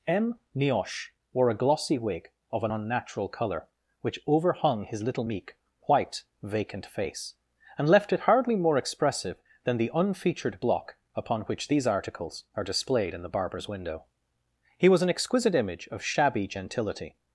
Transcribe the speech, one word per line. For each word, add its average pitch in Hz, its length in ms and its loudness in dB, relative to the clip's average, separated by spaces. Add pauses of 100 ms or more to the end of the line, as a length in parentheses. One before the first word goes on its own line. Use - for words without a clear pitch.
M. 220 320 0 (160)
Nioche 131 560 0 (200)
wore 127 200 4
a 110 60 -2
glossy 139 420 2
wig, 101 320 -4 (200)
of 113 120 0
an 110 100 0
unnatural 110 560 -4
color 95 400 -4 (340)
which - 260 -6
overhung 151 580 2
his 107 180 -8
little 123 220 -2
meek, 110 340 -6 (300)
white, 131 380 2 (180)
vacant 104 420 -4
face, - 480 -8 (460)
and 147 100 2
left 202 240 6
it 180 80 0
hardly 240 340 4
more 165 220 2
expressive - 640 -2 (260)
than 123 140 0
the 117 160 0
unfeatured 180 640 -2
block 107 360 0 (180)
upon 110 280 -2
which - 260 -6
these 143 180 2
articles 92 580 -4 (100)
are 104 80 -4
displayed 98 520 -2
in 87 80 -10
the 87 80 -10
barber's 90 400 -4
window. 87 340 -8 (760)
He 180 120 6
was 180 120 6
an 180 80 2
exquisite 233 460 0
image 95 320 0
of - 160 -8
shabby 131 420 0
gentility. 95 680 -6 (180)